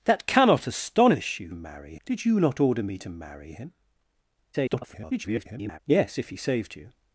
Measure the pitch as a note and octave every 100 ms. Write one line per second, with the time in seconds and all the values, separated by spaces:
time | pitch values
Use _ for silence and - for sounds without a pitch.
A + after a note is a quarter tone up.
0 | - G3+ - B3+ B3+ D3 - - - -
1 | B3 D#3 - - E2+ F2 D#2+ D2 D2 D#2
2 | - B3 A#3 A3 D#3 B2+ C#3 A#2 G2+ F#2+
3 | F#2 E2+ D#2 C#2+ D2 D#2+ E3 _ _ _
4 | _ _ _ _ _ - C3 - - -
5 | E2 B3+ - A2+ - G#2+ G#2 D#2 - E3+
6 | - - - G2+ - B2 G#2 - F#2 _
7 | _